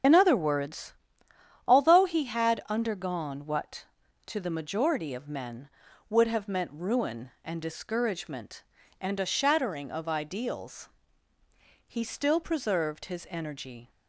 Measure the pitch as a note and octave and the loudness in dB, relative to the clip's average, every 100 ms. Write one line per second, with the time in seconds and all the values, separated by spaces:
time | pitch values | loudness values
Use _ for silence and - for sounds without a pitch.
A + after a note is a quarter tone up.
0 | C#4 E4+ F#4+ A3+ D3+ C#3+ C#3+ - - - | 8 8 8 4 4 0 -2 -8 -14 -18
1 | _ _ _ _ _ _ - C4 C#4 F4 | _ _ _ _ _ _ 6 6 10 8
2 | F#4+ E4 B3+ A3+ A#3 A3+ - G#3+ A3+ G3 | 6 0 -2 0 2 2 0 -2 -2 -2
3 | F3+ F3+ D3+ C#3 D3 D3+ - - - _ | -2 -2 -4 -6 -2 -2 -2 -16 -20 _
4 | _ _ - G#3 F3 E3 D#3 G3+ D4+ C4+ | _ _ -10 -6 -4 -4 -4 0 0 0
5 | D#3 B2+ C#3+ D3 B2 A#2 C#3 _ - - | -4 -6 -6 -6 -6 -10 -14 _ -20 -20
6 | _ A3 A3+ A3+ G3+ F#3+ F3+ D3 F3+ B3 | _ 2 2 0 -2 -2 -4 -6 -2 0
7 | D#3+ A#2 B2 _ D3+ E3+ D#3+ - - A3+ | 0 -6 -10 _ -8 -6 -6 -8 -6 -2
8 | A#3+ F3+ - C3 G#2+ - _ _ _ _ | -2 -4 -8 -10 -10 -18 _ _ _ _
9 | F#3+ G3 F#3 - C#4 D#4 B3 D3+ C#3+ D3 | -6 -4 -2 0 2 2 0 -4 -6 -6
10 | D#3+ D#3 D3+ G3 B3 A2 G2+ - - _ | -2 -4 -4 -4 -4 -6 -8 -14 -18 _
11 | _ _ _ _ _ _ _ _ _ A#3 | _ _ _ _ _ _ _ _ _ -8
12 | A#3 - C#4+ E4 - D#4+ A3+ F#3 D#3 D3+ | -6 -2 0 0 0 -4 0 0 0 -4
13 | - F3 - E3+ D#3 C#3+ C3+ A#2+ A#2+ _ | -10 -10 -8 -8 -6 -8 -12 -14 -18 _